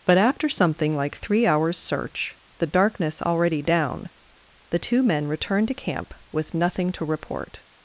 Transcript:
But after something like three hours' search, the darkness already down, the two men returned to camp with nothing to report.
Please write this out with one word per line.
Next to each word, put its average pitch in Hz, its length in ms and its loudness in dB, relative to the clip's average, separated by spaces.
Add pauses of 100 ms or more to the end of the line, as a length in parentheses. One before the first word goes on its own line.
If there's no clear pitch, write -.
But 180 120 6
after 254 320 2
something 156 460 2
like 143 200 -2
three 220 300 0
hours' 160 320 2
search, - 640 -4 (200)
the 165 80 0
darkness 180 540 0
already 170 400 0
down, 160 480 0 (600)
the 170 100 0
two 247 260 2
men 151 240 2
returned 196 420 0
to 262 40 -4
camp - 400 -6 (180)
with - 220 -4
nothing 175 400 0
to 160 120 -6
report. - 580 -6 (200)